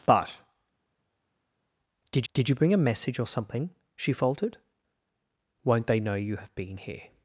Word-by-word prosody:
"But, - - +5 1.7
did 130 -4 +1
did 135 0 +2
you 140 - +5
bring 155 +9 +4
a 205 - +6
message 125 - +1
or 120 - -1
something?" 125 - -3 0.2
she 140 - 0
faltered. 145 - 0 1.1
"Won't 115 -2 +3
they 110 -2 +3
know 105 -2 -2
you 105 +1 -3
have 105 - -17
been 95 0 -8
here?" 95 - -13
120 Hz, 150 wpm, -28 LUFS, 105-140 Hz, 1.7 s, a